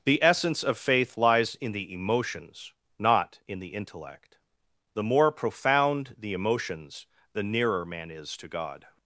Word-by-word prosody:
The 140 +3 +3
essence 170 -2 +4
of - - -1
faith 125 -2 +2
lies 115 0 +4
in 120 -5 -7
the 95 -2 -7
emotions, 110 +7 -4 0.2
not - - +2
in 100 -2 -9
the 95 +1 -12
intellect; 105 -2 -13 0.6
the 105 - -3
more 145 +7 +5
profound 140 -3 +1
the 105 -3 -7
emotions, 95 - -4 0.3
the 105 - -3
nearer 115 -3 0
man 85 -1 -10
is 80 -2 -10
to - - -15
God. - - -9
115 Hz, 150 wpm, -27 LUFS, 95-135 Hz, 0.6 s, more